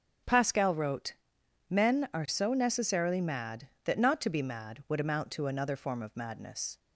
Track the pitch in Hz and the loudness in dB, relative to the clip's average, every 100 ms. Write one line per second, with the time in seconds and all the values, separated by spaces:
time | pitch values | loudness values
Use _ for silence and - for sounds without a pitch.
0 | _ _ - 247 233 214 196 156 147 139 | _ _ 2 4 4 4 2 2 0 -2
1 | - - _ _ _ _ _ 190 226 277 | -6 -12 _ _ _ _ _ 2 4 2
2 | 285 165 147 - 202 262 240 240 226 180 | 0 -4 -2 0 0 2 2 0 0 2
3 | 175 185 170 131 113 113 - _ - - | 2 2 0 -2 -4 -8 -12 _ -2 2
4 | 247 302 208 156 131 117 107 123 - 151 | 2 2 0 -2 -2 -6 -8 -12 -4 -2
5 | 151 151 - - 139 135 139 139 143 120 | 0 -2 -4 -4 -2 -2 -4 -4 -4 -4
6 | 110 - 117 110 101 104 - - _ | -6 -6 -8 -8 -10 -8 -8 -10 _